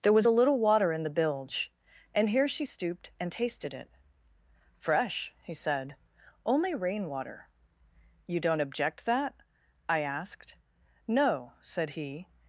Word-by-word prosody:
There 205 Hz, -, +7 dB
was 220 Hz, +1 st, +7 dB
a 235 Hz, -, +8 dB
little 250 Hz, +5 st, +6 dB
water 215 Hz, -6 st, +5 dB
in 160 Hz, 0 st, -3 dB
the 155 Hz, -, -2 dB
bilge, 145 Hz, -, -1 dB, 0.4 s
and 210 Hz, +1 st, +4 dB
here 265 Hz, +6 st, +4 dB
she 290 Hz, +1 st, 0 dB
stooped 175 Hz, -10 st, -3 dB
and 175 Hz, -1 st, -4 dB
tasted 235 Hz, -, -2 dB
it. 130 Hz, -, -12 dB, 0.9 s
"Fresh," -, -, 0 dB
he 170 Hz, -, -10 dB
said. 140 Hz, -2 st, -2 dB, 0.5 s
"Only 310 Hz, -, +2 dB
rain 190 Hz, -, -2 dB
water." 135 Hz, -2 st, -8 dB, 0.8 s
"You 175 Hz, -1 st, -1 dB
don't 165 Hz, -2 st, +2 dB
object 145 Hz, +5 st, -2 dB
that?" 260 Hz, +4 st, +1 dB, 0.6 s
I 165 Hz, -2 st, +3 dB
asked. 145 Hz, +6 st, -5 dB, 0.5 s
"No," 230 Hz, -, +2 dB
said 165 Hz, -3 st, -1 dB
he. 150 Hz, +3 st, -8 dB
175 Hz, 145 wpm, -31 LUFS, 150-230 Hz, 0.9 s, a